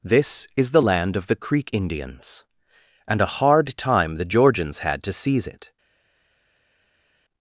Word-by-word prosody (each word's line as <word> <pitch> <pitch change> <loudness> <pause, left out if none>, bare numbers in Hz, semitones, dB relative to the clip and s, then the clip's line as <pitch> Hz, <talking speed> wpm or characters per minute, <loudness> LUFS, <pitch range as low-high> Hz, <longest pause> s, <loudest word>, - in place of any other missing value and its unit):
This - - +2
is 130 -2 +1
the 160 - +6
land 95 - +1
of 95 - -7
the 115 - +1
Creek 145 -2 -3
Indians; 75 -10 -6 0.6
and 105 0 -2
a 105 +6 -1
hard 145 -2 +4
time 90 -11 0
the 90 - -5
Georgians 90 - +2
had 70 0 -4
to 100 - -3
seize 130 +6 0
it. - - -15
100 Hz, 145 wpm, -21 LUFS, 85-130 Hz, 0.6 s, the